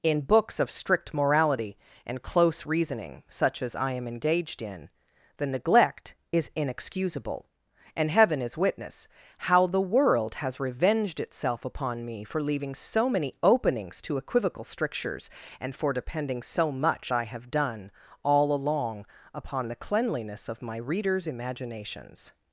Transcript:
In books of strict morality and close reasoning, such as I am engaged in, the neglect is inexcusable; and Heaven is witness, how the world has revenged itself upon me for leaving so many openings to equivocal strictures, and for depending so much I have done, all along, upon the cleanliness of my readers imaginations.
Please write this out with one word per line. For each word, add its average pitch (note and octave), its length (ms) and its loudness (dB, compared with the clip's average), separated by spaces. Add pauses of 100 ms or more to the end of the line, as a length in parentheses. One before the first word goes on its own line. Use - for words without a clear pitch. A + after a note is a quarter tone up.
In D#3 180 2
books G#3+ 380 4
of C#3 120 2
strict - 420 0
morality C#3+ 640 2 (300)
and B2+ 160 -6
close E3+ 440 4
reasoning, C3+ 600 -2
such - 340 0
as B2 140 -2
I C3 200 -2
am B2 120 -6
engaged D3+ 560 -2
in, F#2+ 280 -10 (480)
the D3 80 -2
neglect C#3+ 680 2 (160)
is E3+ 240 0
inexcusable; C#3+ 960 -4 (480)
and D#3 120 0
Heaven E3+ 320 6
is B2 160 -4
witness, E3 520 -2 (420)
how F3+ 160 8
the F#3 140 2
world F#3+ 540 4
has C3 260 -4
revenged E3+ 580 2
itself - 460 -2
upon A#2+ 400 -4
me A2+ 180 -8
for D3+ 180 -4
leaving C#3+ 360 -2
so A#3 340 0
many E3 320 -2
openings D3 600 2
to D3 140 -2
equivocal F3+ 460 0
strictures, - 680 -4 (280)
and C3 160 -8
for D3 180 0
depending B2+ 520 -4
so D#3+ 260 2
much C3+ 420 -2
I A#2+ 120 0
have A#2+ 260 -12
done, A#2+ 420 -2 (300)
all C#3+ 320 4
along, C3+ 500 -2 (300)
upon C3 340 -4
the A#2 80 -6
cleanliness D3 720 -2
of A2+ 140 -6
my A#2 160 -6
readers F#3 500 -2
imaginations. A#2+ 1040 -8 (200)